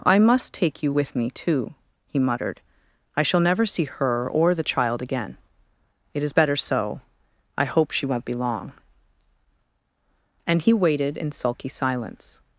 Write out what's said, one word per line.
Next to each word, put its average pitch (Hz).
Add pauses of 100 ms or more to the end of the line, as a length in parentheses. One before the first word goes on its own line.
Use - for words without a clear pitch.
"I 190
must 233
take -
you 143
with 143
me, 120
too," 147 (320)
he -
muttered. 120 (560)
"I 147
shall 175
never 180
see 175
her 123
or 165
the 165
child 120
again. 123 (760)
It 143
is 147
better 143
so; 107 (560)
I 147
hope 156
she -
won't 127
be 123
long." 120 (1700)
And 170
he 226
waited 156
in 151
sulky -
silence. - (180)